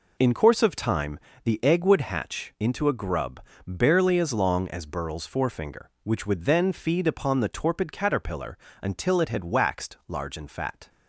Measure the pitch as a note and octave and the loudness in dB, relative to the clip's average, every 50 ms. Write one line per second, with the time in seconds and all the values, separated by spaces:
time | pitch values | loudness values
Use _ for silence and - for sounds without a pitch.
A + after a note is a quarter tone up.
0 | _ _ _ _ C3 B2 A#2+ - - A3+ A#3 - A#3 G3 - - - B2 G2 D#2 | _ _ _ _ 2 2 4 6 6 6 6 6 2 0 0 -2 -2 0 0 0
1 | D2 D2+ D2 - _ - - - _ A#2 A2 - - C3+ E3 F3 E3+ F#3+ G3+ E3 | 0 -4 -6 -10 _ -20 -20 -6 _ -2 -2 2 4 4 4 4 4 4 4 4
2 | B2 F#2 G2 D#2 B1+ - - - - - _ _ G#2 A#2 B2+ - D3+ D3 C3+ G#2+ | 2 -4 -4 -6 -6 -6 -10 -12 -12 -14 _ _ -2 -2 -2 0 0 0 0 -2
3 | G#2+ F#2 F2+ E2 C#2 B1+ B1+ - - - - - - - F#2 E2+ A#2 C#3 E3+ F#3 | -2 -2 0 -2 -2 -4 -8 -14 -20 -20 -20 -18 -12 -10 0 2 4 4 6 4
4 | F#3 F#3 F3+ F3 F3 D3 A#2+ G#2+ F#2+ F#2 F2+ F2+ F#2 - - D#2+ D2+ D2 D#2 F2 | 4 4 2 2 0 0 0 2 2 4 4 2 0 -2 -6 -10 -10 -6 -6 -6
5 | E2+ D#2+ D#2 E2+ - - - C3+ C3 B2 - - D#2 D2 C2+ - - _ _ _ | -4 -4 -6 -6 -8 -6 -2 -2 -2 -2 -2 -6 -10 -8 -10 -14 -18 _ _ _
6 | _ G#2 A2+ - - G2+ G2+ E2+ E2 B2 D#3 E3+ F3+ F#3+ F3+ - - D#3+ E3+ F3+ | _ -4 -4 -2 0 -2 -2 0 2 2 2 4 2 0 -2 -2 -2 -2 -2 0
7 | F3 D#3+ - - - C#3 C3+ C3+ A2+ G2 - - - E3 E3 - F#3+ D3+ - - | 0 -2 -2 0 -2 0 2 2 0 0 -2 -2 -2 -2 -2 -2 -6 -6 -4 -4
8 | G3+ G3+ E3+ G#2+ _ - E2 C#2+ B1+ A1 - _ - - - - - G2 F#2 - | -2 0 0 -2 _ -4 -6 -6 -8 -10 -12 _ -20 -20 -18 -6 -6 -6 -6 -2
9 | - F3+ F#3 F3+ E3 - A#2+ G#2+ F2 E2+ G2 C3 A2+ D2 - - - - - _ | -2 0 2 2 0 0 -2 -6 -4 -2 0 0 0 0 -2 -6 -14 -14 -16 _
10 | _ - F2 D2+ C#2 C#2+ - E2 D2+ C#2+ - - D#2 B1+ _ _ - _ _ _ | _ -8 -6 -6 -6 -6 -10 -12 -14 -12 -8 -8 -8 -8 _ _ -20 _ _ _
11 | _ | _